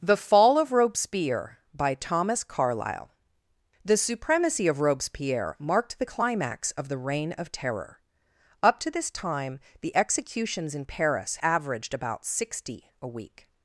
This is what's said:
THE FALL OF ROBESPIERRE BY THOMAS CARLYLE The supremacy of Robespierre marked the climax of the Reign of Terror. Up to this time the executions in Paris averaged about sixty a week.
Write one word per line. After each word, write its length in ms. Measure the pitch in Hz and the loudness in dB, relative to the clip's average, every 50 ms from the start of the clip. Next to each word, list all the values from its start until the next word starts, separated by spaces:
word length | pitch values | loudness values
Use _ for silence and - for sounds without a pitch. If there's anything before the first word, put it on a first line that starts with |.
| 170 | 4
THE 140 | 180 208 | 4 2
FALL 400 | 196 - - 214 202 214 240 285 | 2 4 6 8 8 8 8 6
OF 140 | 302 311 262 | 4 2 4
ROBESPIERRE 880 | 254 240 240 233 - - - - - 190 165 135 120 104 - - - _ _ _ - | 4 4 4 4 2 -4 -4 -2 -2 -2 0 0 0 -2 -4 -8 -16 _ _ _ -6
BY 200 | 143 143 139 135 | -2 0 0 0
THOMAS 480 | - - - 170 165 175 208 240 233 - | -2 -4 -2 0 0 2 0 -2 -4 -4
CARLYLE 640 | - - - 131 123 120 110 104 104 - - - - _ _ _ _ _ _ _ _ _ _ _ _ _ _ _ | -6 0 0 2 2 2 -2 -4 -6 -6 -8 -12 -18 _ _ _ _ _ _ _ _ _ _ _ _ _ _ _
The 120 | 190 214 | 2 2
supremacy 680 | 208 - - 233 226 - - 311 339 349 320 - - 202 | 2 2 -2 -4 -6 0 2 2 4 4 2 0 2 2
of 140 | 165 147 139 | 2 2 4
Robespierre 760 | 147 147 143 135 - - - - 139 135 127 117 95 80 76 _ | 2 2 2 2 -2 -8 -8 -6 -4 -2 0 0 -2 -4 -6 _
marked 400 | 147 151 180 220 240 - - _ | -4 0 0 0 0 -2 -6 _
the 80 | 254 | -6
climax 680 | - - - 240 247 240 208 147 120 113 - - - | -6 -2 -2 -2 0 0 -2 -4 -4 -6 -6 -8 -6
of 160 | - - 139 135 | -6 -6 -6 -6
the 80 | 139 | -6
Reign 360 | 131 127 135 143 151 151 160 | -6 -4 -4 -2 -2 -4 -4
of 180 | - - 170 - | -6 -8 -10 -10
Terror. 500 | - - - 127 113 98 73 - - _ _ _ _ _ _ _ _ _ _ _ _ _ | -10 -6 -4 -4 -4 -4 -6 -8 -14 _ _ _ _ _ _ _ _ _ _ _ _ _
Up 160 | - 214 240 - | 4 4 4 4
to 140 | - 330 | -8 -4
this 180 | 302 339 330 - | -4 -4 -6 -6
time 480 | _ - - 175 151 143 135 135 131 131 _ - _ - | _ -8 -6 -4 -4 -4 -4 -6 -8 -12 _ -20 _ -10
the 160 | - 165 - | -10 0 2
executions 800 | 180 190 - - - - - - 233 226 - - 196 165 151 139 | 2 2 2 -2 -6 -6 -6 -6 -4 -4 -4 -4 -6 -6 -6 -6
in 80 | 143 139 | -8 -8
Paris 580 | - - - 160 151 139 101 92 - - - | -8 -2 0 2 2 2 0 -4 -6 -8 -2
averaged 540 | - 165 165 170 147 143 127 110 113 - - | 0 0 0 0 0 -2 -6 -6 -4 -8 -6
about 320 | 123 123 117 110 - - | -6 -4 -6 -6 -6 -6
sixty 640 | - - - 226 226 - - _ - 117 - _ _ _ _ | -6 -4 -4 -6 _ -8 -12 _ -12 -14 -14 _ _ _ _
a 80 | - 123 | -12 -10
week. 400 | 117 117 101 - _ - _ _ _ _ | -10 -10 -12 -12 _ -20 _ _ _ _